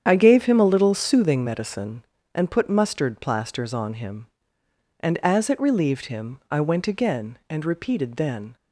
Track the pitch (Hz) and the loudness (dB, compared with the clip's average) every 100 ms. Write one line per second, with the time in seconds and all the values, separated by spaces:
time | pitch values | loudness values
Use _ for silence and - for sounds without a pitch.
0 | - 185 220 247 247 233 202 190 202 196 | 2 6 8 8 4 4 4 4 2 2
1 | - 262 175 135 123 110 110 - 104 117 | 2 2 4 2 -2 -6 -8 -8 -8 -10
2 | _ _ _ - 180 233 - 202 208 - | _ _ _ -4 0 0 0 0 0 -2
3 | 135 107 - 110 113 - 117 120 107 113 | -4 -4 -4 -2 -4 -8 -6 -6 -6 -8
4 | 107 104 113 _ _ _ _ _ _ _ | -10 -12 -16 _ _ _ _ _ _ _
5 | 165 170 180 202 - 277 285 233 147 135 | -4 0 0 0 0 -2 0 0 0 -2
6 | - 110 113 135 _ 147 151 175 214 196 | -6 -10 -10 -14 _ -2 0 -2 -2 -2
7 | 240 127 107 120 _ 156 156 170 - 247 | -2 -2 -6 -14 _ -6 -4 -6 -4 -4
8 | 127 120 156 113 107 120 _ | -4 -4 -4 -4 -10 -18 _